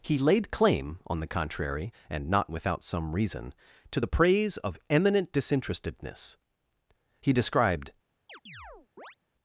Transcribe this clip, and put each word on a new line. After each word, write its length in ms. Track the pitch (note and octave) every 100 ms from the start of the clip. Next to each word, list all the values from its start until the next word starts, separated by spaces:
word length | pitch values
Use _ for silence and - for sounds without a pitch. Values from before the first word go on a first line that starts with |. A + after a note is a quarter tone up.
He 160 | - C#3+
laid 340 | C#3 G#3+ G3+
claim, 480 | - G#3+ F2 C#2 D#2+
on 140 | - E2+
the 80 | D#2+
contrary, 640 | F2+ D2+ - D2 C#2+ G2+ - -
and 200 | D#2 C#2+
not 200 | G2+ -
without 340 | D#2+ F#2+ E2+
some 300 | - F2 D#2+
reason, 400 | E2+ G#2+ C2 A#1 - - - -
to 100 | -
the 80 |
praise 520 | - - F3 G3+ G#3+ -
of 200 | G2+ E2+ _
eminent 440 | D3+ G3 G3+ F3
disinterestedness. 1040 | C#3+ - C#3 - F2+ E2 - C2 - - - _ _ _ _ _ _ _ _
He 120 | -
described 600 | B2 - C#3 A2 E2+ C#2 _ _ _ _ - - - G5 A#4 C4 - D#4 _ _ _